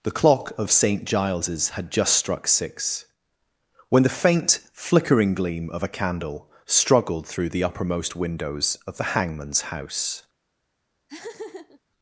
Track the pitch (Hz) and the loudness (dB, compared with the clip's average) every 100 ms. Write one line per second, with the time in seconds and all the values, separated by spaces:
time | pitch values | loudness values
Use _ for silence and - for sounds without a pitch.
0 | 107 - 160 135 - - 101 - 107 104 | -4 4 6 6 0 -6 0 2 4 0
1 | - 104 98 90 85 82 - - 87 - | 0 0 0 -2 -4 -4 -4 -4 -2 0
2 | 95 - - 87 - - 80 - - - | 2 2 0 -4 0 0 0 -6 -6 -8
3 | - _ _ _ _ _ _ _ _ 131 | -12 _ _ _ _ _ _ _ _ 4
4 | 131 - 180 170 - - - - - 170 | 4 4 2 4 2 0 -2 -16 2 2
5 | 160 127 101 92 90 85 82 87 95 - | 6 4 4 0 -2 -4 -6 -6 -6 -4
6 | 95 87 78 73 - _ - - - 127 | -4 -2 -6 -8 -14 _ -2 0 6 4
7 | 107 82 76 - 85 90 87 - 90 87 | 4 -6 -6 -4 -2 0 -2 -2 -2 -2
8 | 82 87 87 80 78 73 - - - - | -4 -4 -4 -4 -6 -4 -4 -6 -12 -8
9 | - 120 90 76 71 71 - 80 71 - | -2 -2 -2 -6 -6 -6 -4 -10 -8 -6
10 | - - _ _ _ _ _ _ _ _ | -6 -8 _ _ _ _ _ _ _ _
11 | _ 320 427 427 440 339 311 285 _ _ | _ -14 -14 -14 -14 -14 -20 -20 _ _